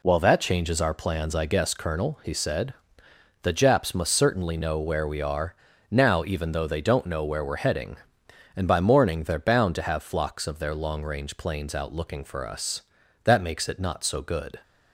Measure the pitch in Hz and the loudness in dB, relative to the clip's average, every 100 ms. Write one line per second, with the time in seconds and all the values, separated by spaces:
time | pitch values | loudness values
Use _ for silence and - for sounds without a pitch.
0 | 90 87 95 160 - 90 82 82 80 80 | 4 4 6 4 2 0 0 0 0 -2
1 | 87 80 78 82 78 95 80 - 87 80 | -4 -2 -2 -2 0 0 0 -2 -4 -2
2 | 131 156 - 80 - 78 131 - _ _ | -4 -6 -8 -6 -4 -4 -4 -10 _ _
3 | - - _ _ 87 82 135 104 - 95 | -20 -20 _ _ -2 4 4 4 0 -2
4 | 85 - 143 95 85 82 80 78 78 78 | 0 4 4 2 -2 -2 -2 -2 0 -2
5 | 78 76 73 73 82 _ _ _ _ 113 | -2 -2 -2 -2 -4 _ _ _ _ 4
6 | 135 87 80 87 82 80 78 78 76 123 | 4 4 0 -2 -2 -2 -2 0 2 2
7 | 90 80 76 76 71 73 135 82 53 - | 2 -4 -2 -4 -4 -2 -2 -2 -6 -14
8 | - _ - - - - 90 87 95 139 | -18 _ -20 -20 -12 -4 2 4 6 6
9 | 110 80 78 78 110 120 101 82 - 78 | 6 0 -2 -2 2 4 4 0 -2 -4
10 | - 85 73 - - 76 76 76 78 76 | -4 -4 -4 -4 -8 -4 -6 -4 -4 -4
11 | 76 73 71 - - 73 71 73 71 76 | -4 -6 -8 -8 -6 -4 -4 -6 -6 -6
12 | - 73 67 69 58 50 - - _ _ | -6 -10 -8 -8 -8 -6 -6 -6 _ _
13 | _ _ - 117 87 78 - - 92 - | _ _ 4 4 2 -4 -6 -4 -4 -2
14 | - 73 69 82 - - _ _ _ | -4 -4 -4 -4 -4 -14 _ _ _